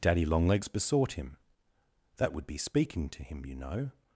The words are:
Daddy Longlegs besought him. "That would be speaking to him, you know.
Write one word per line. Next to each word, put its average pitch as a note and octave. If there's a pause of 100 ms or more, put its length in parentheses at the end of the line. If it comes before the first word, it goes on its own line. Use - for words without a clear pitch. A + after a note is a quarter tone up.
Daddy F2
Longlegs E2+
besought C3+
him. C2+ (800)
"That E2
would D2
be D2+
speaking D3
to -
him, C#2
you C2+
know. E2+ (240)